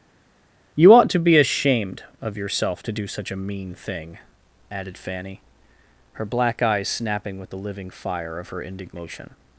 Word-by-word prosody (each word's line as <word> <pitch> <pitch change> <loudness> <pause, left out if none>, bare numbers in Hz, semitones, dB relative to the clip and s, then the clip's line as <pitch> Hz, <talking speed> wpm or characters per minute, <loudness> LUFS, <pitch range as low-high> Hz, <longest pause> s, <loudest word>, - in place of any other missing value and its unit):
"You 175 +7 +11
ought 240 +1 +9
to 180 - +2
be 165 -2 +6
ashamed 125 -8 +2 0.2
of 110 -2 -7
yourself 100 -2 -2
to 115 - -5
do 105 -1 -6
such 100 0 -6
a 95 - -7
mean 95 -1 -8
thing!" 85 -4 -10 0.5
added 95 -2 -9
Fanny, 95 +1 -9 0.7
her 110 - -7
black 120 +2 -1
eyes 105 -3 +1
snapping 105 -3 -4
with 95 - -15
the 95 - -10
living 100 -1 -9
fire 85 -2 -7
of 90 - -11
her 90 - -8
indignation. 90 -3 -13
100 Hz, 165 wpm, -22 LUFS, 95-110 Hz, 0.7 s, You